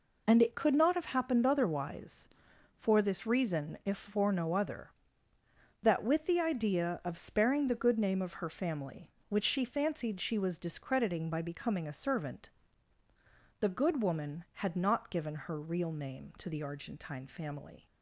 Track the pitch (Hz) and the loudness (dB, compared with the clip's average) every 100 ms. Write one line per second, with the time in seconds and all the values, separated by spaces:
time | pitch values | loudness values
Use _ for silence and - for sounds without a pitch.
0 | _ _ - 233 233 - 302 285 330 359 | _ _ 4 6 6 4 2 6 6 4
1 | - 262 247 240 247 285 208 147 143 - | 0 -2 2 4 4 4 2 0 -4 -8
2 | - - - - - - - _ - 214 | -12 -14 -16 -20 -20 -20 -20 _ 4 4
3 | 202 190 220 254 240 165 147 147 196 196 | 4 -2 0 0 2 -2 -4 -6 -4 -4
4 | - 208 202 190 165 185 180 113 - _ | -4 0 2 2 0 0 -2 -6 -12 _
5 | _ _ _ _ _ _ _ _ - - | _ _ _ _ _ _ _ _ 4 4
6 | 220 311 - 349 330 262 220 180 170 175 | 2 2 2 2 2 0 2 2 0 -2
7 | 175 165 - - 226 294 269 226 240 220 | -4 -6 -2 2 4 4 0 2 2 2
8 | 202 190 185 - 165 - 175 151 139 - | 0 0 -2 -6 -8 -4 -4 -4 -8 -12
9 | - _ _ 208 - - 247 285 302 294 | -20 _ _ 0 0 0 -2 0 -2 -2
10 | 226 190 - 220 190 165 170 - - 262 | -4 -4 -2 0 0 -2 -6 -8 -2 0
11 | 214 170 160 160 170 170 240 190 156 - | 0 -2 -2 -4 -6 -4 -2 -2 -4 -6
12 | 277 254 147 - - _ _ _ _ _ | -2 -2 -2 -10 -16 _ _ _ _ _
13 | _ _ _ _ _ _ 202 185 302 302 | _ _ _ _ _ _ -2 2 2 2
14 | 202 160 143 156 - - 196 170 190 233 | 0 0 -4 -8 -12 -6 -4 0 0 0
15 | - 175 151 151 - 156 156 175 170 156 | 0 -4 -4 -8 -6 -8 -4 -2 -2 -4
16 | 139 135 143 - 175 151 143 143 - 139 | -6 -10 -14 -10 -6 -6 -6 -8 -10 -12
17 | - 135 135 - 151 147 147 - _ _ | -10 -10 -10 -8 -8 -8 -12 -20 _ _